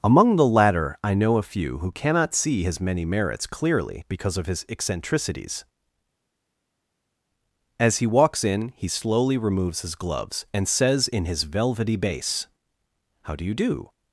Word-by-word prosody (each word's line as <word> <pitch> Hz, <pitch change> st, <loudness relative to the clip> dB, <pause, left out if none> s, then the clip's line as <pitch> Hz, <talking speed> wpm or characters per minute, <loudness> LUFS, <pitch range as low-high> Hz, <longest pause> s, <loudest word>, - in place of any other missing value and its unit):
Among 205 Hz, -, +7 dB
the 150 Hz, -6 st, +6 dB
latter 105 Hz, -8 st, +4 dB
I 105 Hz, -1 st, 0 dB
know 110 Hz, +3 st, +3 dB
a 105 Hz, -, 0 dB
few 65 Hz, -7 st, -6 dB
who 90 Hz, +5 st, -5 dB
cannot 155 Hz, -, +1 dB
see 140 Hz, -, +1 dB
his 90 Hz, 0 st, -3 dB
many 90 Hz, -2 st, -3 dB
merits 100 Hz, +3 st, -2 dB
clearly 155 Hz, -, -2 dB
because 95 Hz, 0 st, -4 dB
of 90 Hz, -, -4 dB
his 90 Hz, -4 st, -4 dB
eccentricities. -, -, -4 dB, 2.1 s
As 115 Hz, -2 st, +4 dB
he 120 Hz, -, +1 dB
walks 120 Hz, +2 st, +4 dB
in 110 Hz, +4 st, -1 dB
he 95 Hz, -, -6 dB
slowly 115 Hz, +8 st, +1 dB
removes 95 Hz, -6 st, -1 dB
his 85 Hz, -1 st, -7 dB
gloves 85 Hz, -3 st, -5 dB
and 95 Hz, -2 st, -1 dB
says 130 Hz, +4 st, +4 dB
in 110 Hz, -8 st, -3 dB
his 85 Hz, -3 st, -1 dB
velvety 110 Hz, +6 st, -1 dB
bass: -, -, -2 dB, 0.8 s
"How -, -, -8 dB
do 85 Hz, -, -9 dB
you 100 Hz, -, -3 dB
do? -, -, -2 dB
105 Hz, 155 wpm, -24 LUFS, 90-120 Hz, 2.1 s, Among